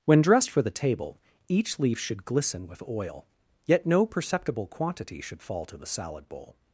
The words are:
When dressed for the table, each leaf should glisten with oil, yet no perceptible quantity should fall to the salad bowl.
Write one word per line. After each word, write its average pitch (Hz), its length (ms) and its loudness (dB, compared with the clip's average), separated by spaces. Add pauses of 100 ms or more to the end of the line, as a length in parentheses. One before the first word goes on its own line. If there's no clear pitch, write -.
When 156 160 8
dressed 214 280 6
for 147 120 2
the 107 100 -2
table, 104 480 -2 (280)
each 196 300 0
leaf 123 220 2
should 101 260 -8
glisten 120 420 -2
with 85 220 -16
oil, 98 380 -8 (400)
yet 170 200 4
no 180 200 4
perceptible 156 600 -4
quantity - 540 -8
should - 220 -14
fall 87 240 -8
to - 100 -16
the 73 100 -16
salad 78 420 -10
bowl. - 280 -16 (180)